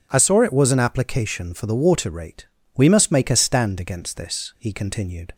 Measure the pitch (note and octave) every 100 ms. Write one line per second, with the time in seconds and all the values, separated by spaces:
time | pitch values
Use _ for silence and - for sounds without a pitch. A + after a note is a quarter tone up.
0 | _ C3+ - G3+ A#3+ C3 C3+ C3 A#2+ -
1 | B2 B2+ A2 - F2 F2 G#2 A2+ E3 E3+
2 | G#2 E2 E2 - - _ _ - C#3+ G#3
3 | - C#3 - A#2+ - C3 A2 F#2 F2+ F2
4 | - - D#2+ - - _ A2+ - G2+ -
5 | F#2+ F2 E2